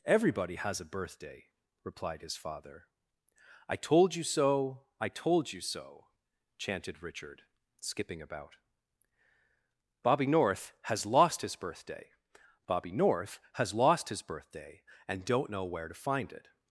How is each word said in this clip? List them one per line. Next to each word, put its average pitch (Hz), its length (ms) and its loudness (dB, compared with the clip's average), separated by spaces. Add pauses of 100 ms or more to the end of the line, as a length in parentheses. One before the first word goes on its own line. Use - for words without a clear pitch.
"Everybody 113 500 2
has 95 240 -4
a 90 60 -8
birthday," 80 600 -10 (360)
replied 85 380 -8
his 80 140 -8
father. 73 520 -12 (800)
"I - 80 0
told 175 400 6
you 170 80 -4
so! 139 640 2 (120)
I - 100 -2
told 160 420 0
you 90 100 -12
so!" 71 460 -10 (500)
chanted 90 440 -6
Richard, 76 440 -12 (340)
skipping - 420 -8
about. 73 360 -14 (1500)
"Bobby 135 240 4
North 135 460 2 (100)
has 104 220 -2
lost 143 360 4
his 101 140 -6
birthday! - 560 -12 (560)
Bobby 90 240 -2
North 107 480 0 (140)
has 104 200 0
lost 135 360 4
his 101 120 -6
birthday 76 600 -12 (240)
and 95 180 -6
don't 123 240 2
know 98 160 -4
where 85 220 -6
to 80 60 -12
find 135 380 -4
it!" - 180 -18 (220)